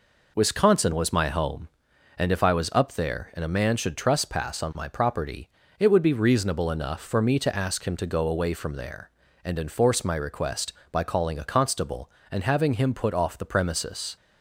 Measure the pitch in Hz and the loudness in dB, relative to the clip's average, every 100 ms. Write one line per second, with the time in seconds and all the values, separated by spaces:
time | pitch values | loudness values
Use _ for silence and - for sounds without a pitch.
0 | _ _ _ - 107 - 208 202 92 80 | _ _ _ 0 0 4 6 6 2 0
1 | 82 87 78 80 73 71 80 _ _ _ | 0 2 2 0 -2 -4 -14 _ _ _
2 | _ - 90 92 95 85 80 - 131 - | _ -2 0 4 4 4 2 0 0 -2
3 | 78 60 - - 80 95 107 120 92 78 | -4 -4 -10 -8 -4 0 2 0 -2 -2
4 | 123 143 - 107 117 - 80 78 76 - | 0 0 -2 -4 -6 -6 -6 -6 -10 0
5 | 120 87 71 65 78 _ _ _ 208 190 | 0 0 -6 -8 -14 _ _ _ 6 6
6 | 160 123 113 123 98 82 82 80 69 80 | 4 4 6 4 2 0 0 0 -4 -6
7 | - 117 113 135 - 98 92 - - 87 | -2 0 2 2 0 -2 -4 -4 -4 -4
8 | 90 82 80 82 87 85 80 69 62 - | -2 0 0 0 -2 -2 -6 -8 -10 -12
9 | - _ _ _ 92 82 78 - 120 120 | -18 _ _ _ -6 -4 -4 2 2 2
10 | 92 80 73 - 71 - - - _ 82 | -2 -2 -4 -4 -4 -4 -8 -12 _ -4
11 | 80 92 82 73 - 127 135 - 73 64 | -2 -2 -2 -4 0 0 0 -2 -6 -6
12 | 65 _ _ 101 95 147 156 113 131 117 | -12 _ _ -4 -2 0 0 0 0 0
13 | 110 90 82 - - 98 90 85 - - | -2 0 -2 -4 -2 0 0 -2 -6 -10
14 | - - _ _ | -12 -14 _ _